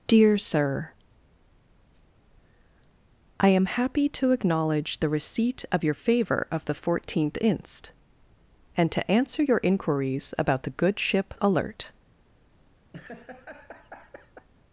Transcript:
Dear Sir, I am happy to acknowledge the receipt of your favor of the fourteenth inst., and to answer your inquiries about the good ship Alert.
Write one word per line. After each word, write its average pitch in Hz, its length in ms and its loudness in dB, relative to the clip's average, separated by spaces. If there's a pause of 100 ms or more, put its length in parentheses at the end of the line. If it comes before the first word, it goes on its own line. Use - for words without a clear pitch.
Dear 214 300 6
Sir, 147 540 0 (2500)
I 196 100 6
am 190 180 4
happy 262 420 -2
to 262 220 0
acknowledge 160 720 0
the 156 80 0
receipt 220 640 -2
of 175 120 -2
your 151 100 0
favor 233 580 0
of 160 140 -6
the 147 80 -4
fourteenth 160 640 -2
inst., - 560 -2 (840)
and 165 160 2
to - 200 -4
answer 254 320 0
your 277 220 2
inquiries 139 760 -2
about 139 260 0
the 143 80 -6
good 180 260 0
ship - 440 -2
Alert. 196 520 0 (2750)